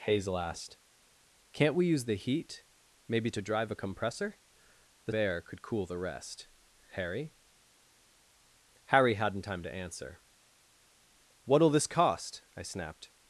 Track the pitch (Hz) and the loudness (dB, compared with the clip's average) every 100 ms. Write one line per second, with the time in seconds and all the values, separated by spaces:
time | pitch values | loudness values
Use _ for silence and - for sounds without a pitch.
0 | - 104 95 90 85 82 - - _ _ | 4 2 2 -2 -2 -6 -12 -16 _ _
1 | _ _ _ _ _ - 147 151 180 151 | _ _ _ _ _ 0 2 4 2 2
2 | 120 101 - 147 - - _ _ _ _ | 0 -2 0 -2 -4 -16 _ _ _ _
3 | - 117 113 107 95 107 110 107 101 92 | -2 0 0 -4 -2 -2 -2 -4 -6 -4
4 | 113 - 202 - _ _ - - _ _ | -6 -4 -8 -8 _ _ -20 -20 _ _
5 | - 110 104 87 - 90 - 113 90 90 | -4 0 0 0 -6 -14 -4 -2 -2 -4
6 | 90 62 - - - - _ _ _ - | -4 -6 -12 -16 -18 -20 _ _ _ -6
7 | 87 101 156 _ _ _ _ _ _ _ | -4 -4 -8 _ _ _ _ _ _ _
8 | _ _ _ _ _ _ _ _ - 135 | _ _ _ _ _ _ _ _ 4 6
9 | 127 104 107 101 98 92 85 92 87 - | 6 4 0 -2 -6 -8 -6 -8 -10 -10
10 | 65 - _ _ _ _ _ _ _ _ | -12 -14 _ _ _ _ _ _ _ _
11 | _ _ _ _ - 143 160 147 - 165 | _ _ _ _ 4 8 8 6 2 2
12 | 165 85 - - - - 90 98 80 - | 2 2 -8 -14 -16 -14 -10 -8 -8 -10
13 | - _ | -20 _